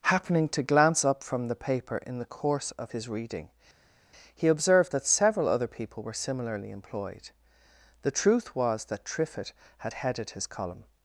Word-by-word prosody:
Happening 175 -4 +3
to 145 - -1
glance 150 +3 +6
up 135 0 +2
from 125 -2 -4
the 120 - -2
paper 130 -1 -3
in 125 -1 -9
the 120 - -6
course 145 +1 -2
of - - -11
his 120 0 -7
reading, 110 -8 -7 0.8
he 160 - +1
observed 175 +2 +5
that 140 -1 -2
several 210 +4 +5
other 120 -1 +1
people 110 -1 -10
were 110 +1 -9
similarly 115 -6 -5
employed. 100 0 -10 0.7
The - - 0
truth 225 - +3
was 115 -4 0
that 105 -1 -7
Triffitt 160 -1 -4 0.2
had - - -8
headed - - -4
his - - -5
column - - -9
130 Hz, 170 wpm, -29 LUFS, 115-160 Hz, 0.8 s, glance